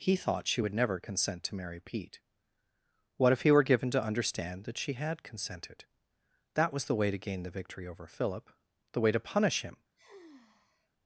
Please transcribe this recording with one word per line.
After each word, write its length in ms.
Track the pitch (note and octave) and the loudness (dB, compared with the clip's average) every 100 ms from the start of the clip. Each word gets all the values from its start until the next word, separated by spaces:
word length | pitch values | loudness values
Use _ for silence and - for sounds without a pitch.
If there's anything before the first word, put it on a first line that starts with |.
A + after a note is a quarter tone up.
He 140 | - | 2
thought 320 | F#3 - F#2 - | 2 0 -2 -2
she 160 | - | -2
would 120 | G#2 | 0
never 280 | G#2 A#2+ F#2 | 0 0 0
consent 420 | - G2 - F2+ | -4 -4 -4 -4
to 140 | - G2 | -8 -8
marry 240 | F2+ E2+ | -8 -10
Pete 400 | - A2+ F2 - _ _ _ _ _ _ _ _ _ _ | -8 -8 -8 -18 _ _ _ _ _ _ _ _ _ _
what 160 | B2+ | 4
if 80 | B2 | 6
he 100 | D3+ | 6
were 140 | D3 | 6
given 260 | C#3 B2 B2+ | 8 4 4
to 160 | C3 A2 | 0 0
understand 560 | G#2+ - - F2 F#2 | -2 -2 -4 -6 -8
that 140 | G#2 - | -8 -6
she 160 | - | -6
had 300 | B2 D3+ E3 | -6 -6 -6
consented. 600 | - A2 - F2 - - - _ _ _ _ _ _ | -10 -12 -10 -10 -14 -18 -20 _ _ _ _ _ _
That 180 | - E3 | 0 0
was 120 | C#3 | 0
the 100 | - | -2
way 160 | A2+ G#2 | 2 2
to 80 | G2 | 0
gain 240 | - F#2+ | -6 -6
the 80 | F2+ | -6
victory 340 | F#2 F2+ - | -8 -10 -10
over 220 | F2+ E2+ E2 | -12 -12 -16
Philip, 420 | - A#2+ F#2+ _ _ _ _ _ | -4 -2 -2 _ _ _ _ _
the 80 | - | 2
way 100 | A2 | 2
to 80 | A2 | 2
punish 440 | - - G#3 - | 0 2 2 0
him! 160 | - - _ _ - G4+ E4+ C#4 A3+ G#3+ _ _ _ _ | -8 -16 _ _ -20 -20 -20 -20 _ _ _ _ _ _